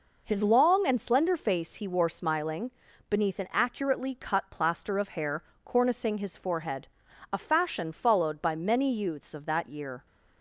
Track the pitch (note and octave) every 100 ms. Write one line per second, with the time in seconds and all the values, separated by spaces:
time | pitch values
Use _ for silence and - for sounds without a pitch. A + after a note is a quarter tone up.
0 | _ _ - G3+ G#3 A#3 D#4+ F#4+ F#4 B3+
1 | - B3+ E4 F4+ - F3+ E3 - G3 F3+
2 | E3+ - E3+ D#3 D#3 D#3+ B3 _ _ _
3 | _ G#3 G3+ F#3 F#3 F3+ A#3+ - C#4 A#3+
4 | C4 B3 - G3 - - E3 E3+ - G3
5 | G3+ - D3+ D3+ _ _ - B3 B3 A#3+
6 | A3+ G#3+ G3 - F#3 E3 D#3 C3+ - _
7 | _ - - G3+ - D#4 F4+ - D#3+ -
8 | A#3+ G3+ D#3+ D#3 E3 D#3+ F3+ B3 C#4 A3+
9 | G3 D3 - D3 D3+ D#3 - D3 C#3+ B2+
10 | _ _ _ _